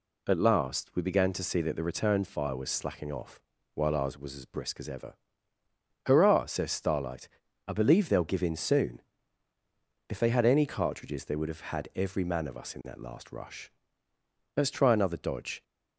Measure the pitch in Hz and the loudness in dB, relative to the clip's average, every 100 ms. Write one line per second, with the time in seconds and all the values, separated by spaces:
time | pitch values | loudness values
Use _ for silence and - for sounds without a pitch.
0 | _ _ - 90 110 98 67 - - - | _ _ 0 4 4 4 2 -4 -4 -4
1 | 85 92 95 92 90 90 78 - 82 - | 2 2 2 0 -2 0 0 -2 -4 0
2 | 107 101 98 - 71 65 67 - 78 - | 2 2 0 -2 -2 -4 -4 -4 -6 -6
3 | 73 69 - - _ _ _ - 76 76 | -6 -6 -10 -20 _ _ _ -2 0 2
4 | 69 71 69 69 65 - 65 - 69 65 | -2 -6 -12 -12 -10 -8 -8 -8 -8 -8
5 | 57 - _ _ _ _ _ _ _ _ | -10 -16 _ _ _ _ _ _ _ _
6 | - 139 202 151 65 - 76 - 87 73 | 4 6 6 4 2 -4 -4 -2 0 0
7 | 65 64 - _ _ _ - 95 110 190 | -2 -10 -16 _ _ _ -6 0 4 4
8 | 175 95 82 92 87 80 - 143 73 60 | 4 2 2 0 0 -2 0 2 2 -6
9 | _ _ _ _ _ _ _ _ _ _ | _ _ _ _ _ _ _ _ _ _
10 | _ 110 117 120 117 143 143 - 80 - | _ 0 2 4 4 4 2 0 -2 -2
11 | - 71 - 78 78 78 - 78 - - | -8 -8 -4 -2 -2 -6 -6 -6 -4 -4
12 | 95 98 90 85 73 60 - - - 57 | -2 -2 -2 -2 -2 -8 -12 -12 -12 -12
13 | 60 58 - 57 50 - - _ _ _ | -12 -12 -12 -12 -12 -14 -18 _ _ _
14 | _ _ _ _ _ - 143 - 135 110 | _ _ _ _ _ -2 -2 4 4 6
15 | 95 85 85 65 - - _ _ _ | 2 0 -4 -4 -6 -12 _ _ _